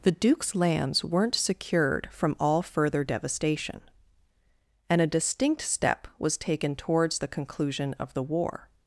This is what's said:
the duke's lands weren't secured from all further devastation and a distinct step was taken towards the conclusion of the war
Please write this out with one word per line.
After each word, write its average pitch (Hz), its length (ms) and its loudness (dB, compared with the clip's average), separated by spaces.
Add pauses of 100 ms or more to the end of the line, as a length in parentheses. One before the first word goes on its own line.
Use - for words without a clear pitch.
the 185 80 6
duke's 233 440 2
lands 156 480 0
weren't 180 320 2
secured - 760 0
from - 280 0
all 156 240 2
further 147 400 0
devastation 143 800 -4 (1080)
and 170 120 4
a 165 60 6
distinct 262 540 0
step - 460 -2 (100)
was - 200 -2
taken 151 380 -2
towards 165 440 0
the - 80 -4
conclusion 139 720 -4
of - 160 -8
the 131 80 -2
war 156 480 -4 (160)